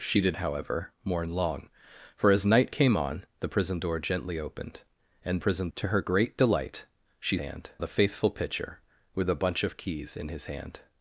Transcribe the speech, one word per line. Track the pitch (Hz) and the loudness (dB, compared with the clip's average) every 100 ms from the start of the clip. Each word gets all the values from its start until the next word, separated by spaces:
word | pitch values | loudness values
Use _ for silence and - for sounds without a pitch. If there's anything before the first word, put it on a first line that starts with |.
She | - 104 | 2 2
did | 92 80 | 2 0
however, | 85 73 - 73 - _ | -4 -4 -4 -4 -4 _
mourn | 98 87 82 | -2 -2 -2
long, | 90 85 76 - _ - - - _ | 0 0 -2 -10 _ -20 -20 -20 _
for | 104 | 4
as | 98 101 | 6 6
night | 113 127 | 4 4
came | - 139 92 | 2 4 4
on, | 69 71 - _ | 0 -6 -10 _
the | 87 | -2
prison | - 90 90 | -2 0 -2
door | 87 82 | -2 -2
gently | - 90 - 82 | -2 -4 -2 -6
opened, | 76 - - - _ _ _ _ | -6 -8 -10 -12 _ _ _ _
and | - 92 | -4 0
prison, | 101 87 87 - | 0 0 -2 -4
to | 95 | 0
her | 101 | 0
great | - 92 120 - | 2 2 2 4
delight, | 127 80 65 - - _ _ _ | 4 4 0 -8 -12 _ _ _
she | - 90 | -4 -2
hand | 71 71 - - | -4 -10 -14 -10
the | 82 | -4
faithful | - 101 - 107 | 2 2 4 -2
pitcher, | - 85 - - - _ _ _ - | 0 -4 -4 -8 -12 _ _ _ -2
with | 90 | 0
a | |
bunch | 78 92 90 | 2 0 0
of | 92 - | -4 -4
keys | 98 78 73 - | -6 -6 -6 -8
in | 76 | -8
his | 78 - | -6 -6
hand. | 71 73 - _ _ | -6 -8 -14 _ _